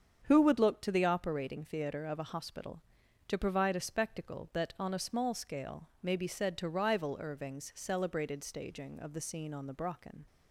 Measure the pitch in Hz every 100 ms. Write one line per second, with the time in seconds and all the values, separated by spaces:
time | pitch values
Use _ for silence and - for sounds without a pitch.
0 | _ _ - 294 302 226 220 - - 185
1 | 180 175 175 151 131 147 151 160 147 147
2 | 156 151 151 165 - - - 160 _ -
3 | _ _ - 196 202 190 190 180 - -
4 | 220 - - - 160 165 165 - 190 185
5 | - 233 247 226 - 143 131 147 160 _
6 | 180 185 180 - 196 175 170 175 208 214
7 | 151 139 156 139 139 139 - - - 185
8 | 180 160 151 143 - 151 - - 139 147
9 | 156 156 - 165 156 143 139 135 170 170
10 | - - 147 _ _